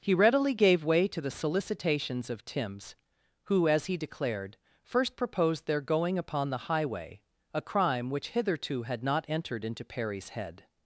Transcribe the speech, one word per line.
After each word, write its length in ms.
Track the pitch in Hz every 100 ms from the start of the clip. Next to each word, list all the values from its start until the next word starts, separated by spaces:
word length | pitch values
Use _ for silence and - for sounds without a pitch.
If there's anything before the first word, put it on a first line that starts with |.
He 120 | -
readily 400 | 180 214 277 277
gave 280 | 220 196 180
way 240 | 156 160 196
to 140 | -
the 80 | 139
solicitations 1000 | - 156 180 - 208 175 147 - 127 120
of 120 | 113
Timms, 520 | - 147 107 101 - - _ _ _ _
who, 240 | - 196 160
as 180 | 151
he 120 | - 175
declared, 600 | 156 - 131 107 98 - _ _
first 320 | _ 247 254
proposed 520 | - 247 - 165 160 -
their 140 | 147
going 360 | 135 160 175 185
upon 320 | - 147 139
the 160 | 127
highway, 560 | - 160 151 98 78 92 _ _ _
a 80 | 156
crime 480 | - 202 175 123 127
which 200 | 143 -
hitherto 540 | 240 202 160 - 135
had 200 | 117 120
not 260 | 131 151 -
entered 340 | 156 - 117
into 220 | 113 117
Perry's 440 | 120 - 110 101 -
head. 360 | 117 92 90 _ _